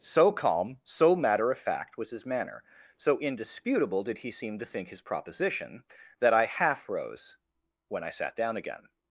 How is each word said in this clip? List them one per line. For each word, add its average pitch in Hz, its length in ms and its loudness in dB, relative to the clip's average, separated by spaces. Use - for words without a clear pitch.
So 170 280 6
calm, 101 500 0
so 170 340 4
matter 113 360 2
of 131 80 -2
fact - 360 -4
was 113 140 -8
his 110 160 -12
manner, 127 380 -4
so 143 220 2
indisputable 131 800 0
did 110 160 -4
he 123 140 -8
seem 107 260 -6
to 113 80 -8
think 95 220 -8
his 95 120 -14
proposition, - 840 -4
that 117 160 6
I 113 140 6
half - 420 0
rose; 67 480 -8
when 92 160 -6
I 82 60 -6
sat - 260 -6
down 113 220 -2
again. - 320 -10